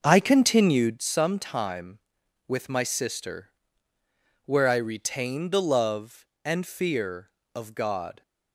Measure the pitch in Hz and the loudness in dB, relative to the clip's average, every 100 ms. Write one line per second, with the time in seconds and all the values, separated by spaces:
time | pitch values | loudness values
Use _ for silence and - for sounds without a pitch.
0 | 147 185 - 269 240 226 196 131 117 113 | 8 6 8 4 6 4 6 4 2 -2
1 | - - 160 196 - 131 101 90 90 104 | -4 -2 -2 -2 -6 -6 -6 -8 -12 -20
2 | _ _ _ _ - 127 - 131 123 - | _ _ _ _ -8 -6 -4 -4 -4 -4
3 | 120 - - 87 95 _ _ _ _ _ | -6 -6 -10 -12 -16 _ _ _ _ _
4 | _ _ _ _ - 139 131 123 113 110 | _ _ _ _ -2 2 2 2 -2 -6
5 | - 139 123 139 175 196 175 127 110 107 | -6 -6 -6 -6 -2 -2 2 2 2 -2
6 | 110 - _ _ 151 170 180 - 180 131 | -10 -20 _ _ -6 -4 -6 -6 -2 -2
7 | 98 90 92 _ _ 120 110 110 107 98 | -4 -10 -16 _ _ -14 -12 -6 -4 -4
8 | 87 - _ _ _ | -8 -14 _ _ _